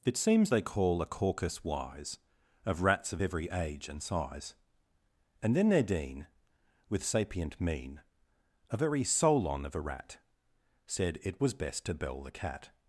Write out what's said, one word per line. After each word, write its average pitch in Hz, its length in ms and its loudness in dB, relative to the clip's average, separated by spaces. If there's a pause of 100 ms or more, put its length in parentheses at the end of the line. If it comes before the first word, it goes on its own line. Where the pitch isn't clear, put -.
It 123 140 0
seems 220 320 6
they 107 140 4
call 87 400 2
a 78 40 0
caucus - 580 -2
wise 71 540 -6 (460)
Of 90 180 -2
rats 98 300 2
of 95 100 -2
every 90 280 -2
age 80 400 -4
and 73 140 -10
size, 71 520 -6 (880)
And 113 160 2
then 208 140 4
their 175 120 6
dean, 73 440 -2 (640)
With 101 120 0
sapient 92 580 -2
mien, 73 420 -4 (680)
A 120 60 -2
very 143 280 0
Solon 92 600 2
of 69 100 -8
a 85 60 -2
rat, 71 400 -8 (680)
Said 87 380 -2
it 92 180 -6
was 120 140 2
best 69 300 -6
to 90 100 -2
bell 69 280 -6
the 69 100 -12
cat. - 380 -8 (180)